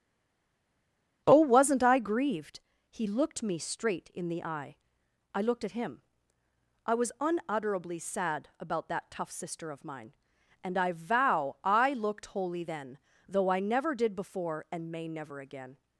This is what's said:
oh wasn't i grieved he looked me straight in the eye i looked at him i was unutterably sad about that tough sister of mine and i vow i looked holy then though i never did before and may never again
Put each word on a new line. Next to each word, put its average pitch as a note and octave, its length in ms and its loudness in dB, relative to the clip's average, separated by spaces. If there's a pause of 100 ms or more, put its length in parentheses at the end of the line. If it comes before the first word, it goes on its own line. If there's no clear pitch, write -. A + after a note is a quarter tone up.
(1200)
oh C#4 140 10
wasn't C4+ 440 6
i B3+ 160 6
grieved G#3+ 600 -4 (300)
he A3+ 180 -4
looked B3+ 340 -2
me G3 160 -2
straight - 560 -6
in F3 140 -6
the E3+ 160 -4
eye D3 320 -8 (580)
i G3 80 -2
looked A#3+ 220 -2
at G#3 80 -6
him G#3+ 300 -6 (840)
i A3+ 100 2
was A#3 260 -2
unutterably G#3 760 -2
sad D#3+ 520 -4 (100)
about E3 300 -4
that E3 200 -6
tough - 220 -8
sister - 400 -10
of C#3+ 140 -14
mine C3 300 -10 (500)
and F#3 120 -2
i F3+ 140 2
vow E3+ 720 2
i A#3 300 4
looked G#3+ 320 -4
holy F3 400 -4
then D3 340 -8 (320)
though F#3 220 2
i F#3 100 2
never B3+ 340 0
did G#3+ 220 0
before E3+ 560 -6
and E3 180 -8
may E3 180 -6
never D3+ 320 -10
again C3+ 360 -14 (220)